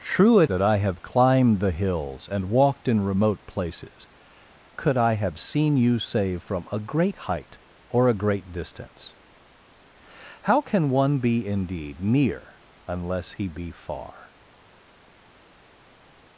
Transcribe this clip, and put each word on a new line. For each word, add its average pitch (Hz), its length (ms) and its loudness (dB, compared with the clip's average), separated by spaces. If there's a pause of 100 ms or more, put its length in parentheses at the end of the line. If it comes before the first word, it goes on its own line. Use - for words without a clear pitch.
True 214 380 4
it 160 100 4
that 92 160 0
I 104 160 2
have 98 240 -2
climbed 127 580 4
the 95 120 2
hills 80 580 -4
and 95 200 -4
walked 131 380 2
in 113 120 2
remote 98 460 0
places. - 600 -8 (680)
Could 135 240 -2
I 117 180 2
have 101 260 -4
seen 151 360 0
you 120 220 4
save 95 460 -2
from 90 280 -6
a 107 80 -4
great 160 380 -2
height - 400 -8 (320)
or 123 180 2
a 117 60 4
great 98 380 -2
distance? - 640 -12 (1300)
How 254 180 4
can 170 260 0
one 135 300 2
be 117 280 0
indeed 87 540 -4
near 104 600 0 (260)
unless 90 480 -6
he 101 140 -6
be 85 240 -8
far? - 580 -12 (2000)